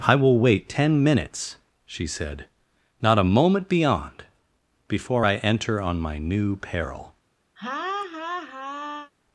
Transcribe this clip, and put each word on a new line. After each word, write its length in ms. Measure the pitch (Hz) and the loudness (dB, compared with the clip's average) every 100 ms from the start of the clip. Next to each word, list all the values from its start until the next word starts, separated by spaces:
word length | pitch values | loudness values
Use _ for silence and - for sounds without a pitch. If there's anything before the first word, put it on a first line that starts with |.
"I 120 | 113 | 4
will 240 | 135 135 120 | 4 6 6
wait 280 | 123 98 - | 6 4 0
ten 360 | - 151 151 | 0 2 4
minutes," 540 | 143 147 - - - - _ _ | 4 2 -2 -10 -14 -14 _ _
she 220 | _ - 80 | _ -8 -8
said, 400 | - 76 71 - _ _ _ _ _ | -6 -8 -8 -16 _ _ _ _ _
"not 160 | 110 110 | 2 4
a 160 | 90 | 6
moment 340 | 107 175 196 185 | 6 4 2 0
beyond, 560 | 175 147 95 71 - - _ _ _ _ _ _ | 2 2 0 -4 -18 -20 _ _ _ _ _ _
before 400 | 104 - 123 | -6 -2 2
I 120 | 107 104 | 2 2
enter 440 | 104 110 - 107 | 0 0 -2 -2
on 200 | 92 87 | -2 -2
my 180 | 80 76 | -4 -6
new 400 | 80 101 101 98 | -2 0 -2 -4
peril." 560 | - 85 71 65 - _ _ _ _ _ 233 285 359 403 392 320 330 359 285 262 269 285 294 294 294 _ _ | -6 -6 -6 -8 -16 _ _ _ _ _ -10 -8 -6 -6 -8 -10 -10 -10 -10 -14 -12 -12 -12 -14 -16 _ _